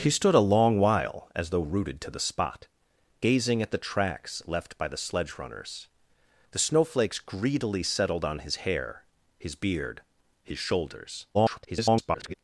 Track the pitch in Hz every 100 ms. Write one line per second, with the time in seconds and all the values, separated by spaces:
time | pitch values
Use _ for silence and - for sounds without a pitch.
0 | 147 - 202 156 101 104 113 104 101 104
1 | 64 - - - 82 87 76 98 90 67
2 | - - - - 80 - - _ _ _
3 | _ _ 110 127 120 117 107 98 - -
4 | 98 73 - - - 85 - - 76 71
5 | - 90 78 - 65 55 - - - _
6 | _ _ _ _ _ - - 156 160 131
7 | 107 - - 95 123 139 117 98 82 -
8 | 95 85 80 76 73 - 95 82 60 -
9 | _ _ _ _ 87 - 101 85 64 -
10 | _ _ _ _ - - - 95 73 -
11 | - - - 104 110 - - 87 110 113
12 | - 82 - 98